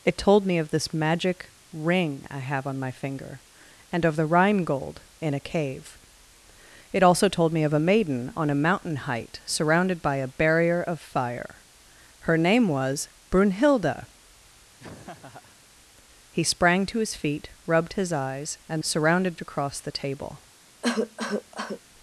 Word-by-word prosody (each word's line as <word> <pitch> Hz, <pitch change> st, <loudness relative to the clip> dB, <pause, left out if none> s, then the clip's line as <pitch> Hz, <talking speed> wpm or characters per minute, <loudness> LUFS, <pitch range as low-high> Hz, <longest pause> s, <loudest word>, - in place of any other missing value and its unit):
It 175 Hz, 0 st, +1 dB
told 200 Hz, 0 st, +5 dB
me 180 Hz, -2 st, +2 dB
of 155 Hz, -2 st, -3 dB
this 155 Hz, +1 st, -1 dB
magic 165 Hz, +2 st, -1 dB, 0.2 s
Ring 160 Hz, -3 st, -1 dB
I 140 Hz, -, -9 dB
have 135 Hz, +1 st, -4 dB
on 135 Hz, -1 st, -5 dB
my 130 Hz, -1 st, -5 dB
finger 135 Hz, +1 st, -10 dB, 0.5 s
and 175 Hz, -1 st, -1 dB
of 165 Hz, -2 st, +3 dB
the 165 Hz, 0 st, +1 dB
Rhine 180 Hz, +3 st, +4 dB
Gold 145 Hz, -4 st, -5 dB, 0.2 s
in 155 Hz, -3 st, -2 dB
a 140 Hz, -, -3 dB
cave. 140 Hz, -2 st, -6 dB, 0.9 s
It 190 Hz, -, +2 dB
also 180 Hz, +3 st, +7 dB
told 165 Hz, -3 st, +1 dB
me 160 Hz, -2 st, +1 dB
of 150 Hz, 0 st, +1 dB
a 150 Hz, -, +4 dB
maiden 150 Hz, -, +2 dB
on 160 Hz, -2 st, -1 dB
a 145 Hz, -, +1 dB
mountain 165 Hz, +2 st, +1 dB
height 115 Hz, -3 st, -7 dB
surrounded 170 Hz, +2 st, +2 dB
by 145 Hz, -3 st, 0 dB
a 135 Hz, -1 st, -3 dB
barrier 165 Hz, +5 st, +3 dB
of 175 Hz, -2 st, -5 dB
fire. 120 Hz, -3 st, -5 dB, 0.7 s
Her 165 Hz, -, +2 dB
name 200 Hz, +7 st, +5 dB
was, 135 Hz, 0 st, -2 dB, 0.2 s
Brunhilde!" 205 Hz, +9 st, +3 dB, 2.3 s
He 170 Hz, -, -1 dB
sprang 180 Hz, +4 st, +4 dB
to 230 Hz, -, -3 dB
his 220 Hz, -, -2 dB
feet, 150 Hz, 0 st, -5 dB, 0.2 s
rubbed 165 Hz, 0 st, +1 dB
his 185 Hz, -5 st, -2 dB
eyes, 135 Hz, +2 st, -4 dB
and 160 Hz, -1 st, -4 dB
surrounded 165 Hz, +2 st, +2 dB
across 140 Hz, -2 st, -5 dB
the 145 Hz, -, -9 dB
table. 140 Hz, 0 st, -7 dB
160 Hz, 145 wpm, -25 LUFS, 140-180 Hz, 2.3 s, also